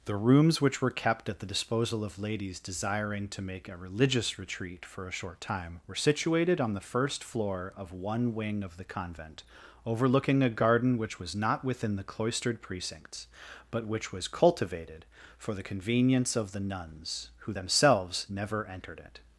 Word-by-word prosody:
The 105 - -3
rooms 140 +10 +7
which 140 -1 +2
were 125 -1 +2
kept 115 0 0
at - - -7
the - - -8
disposal 115 +3 -1
of 100 -2 -8
ladies 100 -3 -5
desiring 100 +2 -3
to 100 - -8
make 95 -1 -9
a - - -12
religious 110 +6 +1
retreat 90 -1 -8
for 95 -1 -11
a 95 - -10
short - - -7
time 85 -2 -7
were 95 - -14
situated 165 - +3
on 120 -6 0
the 100 - -5
first 130 +8 -1
floor 95 -6 -4
of 95 -2 -12
one 110 +6 -2
wing 105 -2 -4
of 85 -3 -12
the 95 - -12
convent 85 -5 -10 0.4
overlooking 135 +4 +4
a 130 - +5
garden 120 +2 +4
which 110 -1 -5
was 90 -1 -7
not 110 +8 0
within 125 -5 -2
the 95 - -8
cloistered 115 +2 -2
precincts, 90 -8 -8 0.4
but 115 -1 -4
which 110 +1 -4
was 95 -2 -4
cultivated 90 - +1 0.3
for 110 - -6
the 95 -1 -8
convenience 125 +7 +2
of 110 -5 -2
the 100 - -8
nuns, 80 -9 -6
who 110 - -7
themselves 95 -1 +4
never 105 +2 -4
entered 95 -1 -13
it. - - -19
105 Hz, 175 wpm, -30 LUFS, 95-120 Hz, 0.4 s, rooms